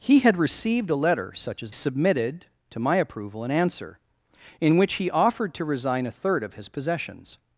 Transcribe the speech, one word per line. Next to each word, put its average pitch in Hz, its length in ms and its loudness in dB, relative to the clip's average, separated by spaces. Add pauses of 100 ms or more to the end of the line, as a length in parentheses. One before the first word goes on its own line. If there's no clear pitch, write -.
He 269 180 8
had 233 140 6
received 202 540 0
a 160 60 2
letter 139 400 0
such - 260 -10
as 107 140 -12
submitted 143 760 -2 (240)
to 113 100 -8
my 143 160 2
approval 110 480 -6
an 123 60 -4
answer, 147 500 -2 (580)
in 156 180 4
which 190 180 2
he 180 140 -4
offered 190 440 0
to 170 120 -6
resign 127 400 -2
a 117 60 -4
third 180 320 -2
of 101 120 -10
his 101 120 -14
possessions. 131 720 -8 (180)